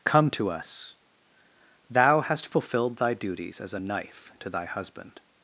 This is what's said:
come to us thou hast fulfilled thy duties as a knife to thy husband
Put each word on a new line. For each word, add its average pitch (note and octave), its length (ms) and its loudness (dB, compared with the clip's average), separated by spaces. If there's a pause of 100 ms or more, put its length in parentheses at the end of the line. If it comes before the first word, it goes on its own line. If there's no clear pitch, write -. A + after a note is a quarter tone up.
come D3+ 280 6
to G2+ 180 -2
us - 460 -6 (920)
thou C3+ 340 6
hast - 260 -4
fulfilled A#2+ 500 -2
thy A#2+ 160 0
duties F2+ 480 -6
as G2+ 120 -10
a G2+ 60 -6
knife G2 640 -8
to G2 100 -10
thy F2 160 -6
husband - 540 -10 (240)